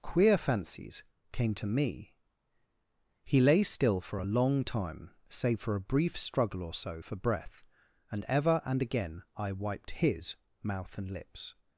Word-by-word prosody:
Queer 200 +4 +6
fancies 105 - -2 0.3
came 115 -3 0
to 105 - -3
me... 125 +5 -2 1.1
He 135 - +4
lay 145 +10 +8
still 115 - +3
for 100 - -6
a 95 - -4
long 125 +7 +3
time, 95 -10 -5
save 120 -4 +1
for 110 -3 -2
a 100 - -2
brief 140 - +1
struggle 100 -8 +1
or 85 -1 -9
so 80 0 -4
for 80 +6 -9
breath 95 - -3 0.5
and 105 -1 -5
ever 160 +4 +4
and 130 0 0
again 100 -9 -3
I 105 -2 -3
wiped 100 +1 -7
his - - +1 0.3
mouth 95 -2 -6
and 95 -1 -6
lips. 95 -4 -10
110 Hz, 160 wpm, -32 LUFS, 95-135 Hz, 1.1 s, lay